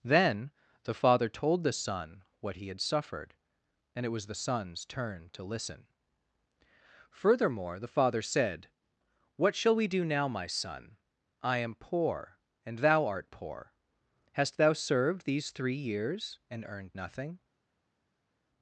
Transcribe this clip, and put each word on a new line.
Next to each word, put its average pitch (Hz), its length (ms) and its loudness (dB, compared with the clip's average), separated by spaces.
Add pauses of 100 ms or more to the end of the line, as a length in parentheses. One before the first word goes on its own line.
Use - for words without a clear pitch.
Then 131 480 2 (320)
the 117 100 -4
father 120 360 6
told 170 340 0
the 147 100 2
son 90 500 -6 (160)
what 98 160 -4
he 95 140 -10
had 95 120 -8
suffered, - 540 -4 (600)
and 123 100 -4
it 117 60 -2
was 110 140 -4
the 101 100 -10
son's 101 500 -4
turn 95 480 -8
to 101 100 -12
listen. 98 420 -8 (1300)
Furthermore 123 680 2
the 113 80 -8
father 120 360 4
said,'' 101 440 0 (680)
What 196 200 2
shall 226 200 4
we 220 120 2
do 180 160 0
now, 147 240 2
my 98 200 -4
son? 71 500 -8 (460)
I 127 160 2
am 117 160 -4
poor 151 640 -2 (260)
and 117 140 -8
thou 151 260 6
art 95 240 -4
poor: - 440 -10 (580)
hast - 260 -2
thou 156 160 6
served 151 540 0
these 143 240 -2
three 127 260 -2
years 127 640 -4 (100)
and 113 180 -8
earned 98 260 -12
nothing 131 460 -8 (1200)